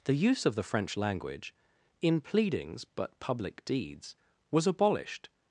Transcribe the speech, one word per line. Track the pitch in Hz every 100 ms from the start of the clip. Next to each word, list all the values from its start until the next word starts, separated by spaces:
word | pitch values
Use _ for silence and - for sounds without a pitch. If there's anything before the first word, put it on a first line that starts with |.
The | -
use | 139 214 262
of | 143
the | 107
French | 98 113 101 -
language, | 104 92 67 71 - _ _ _ _ _
in | 165 165
pleadings | - 208 214 107 73 113
but | - - - _
public | - 123 92 -
deeds, | - 131 78 71 - - _ _ _
was | 151
abolished. | 175 180 208 123 - - - _ _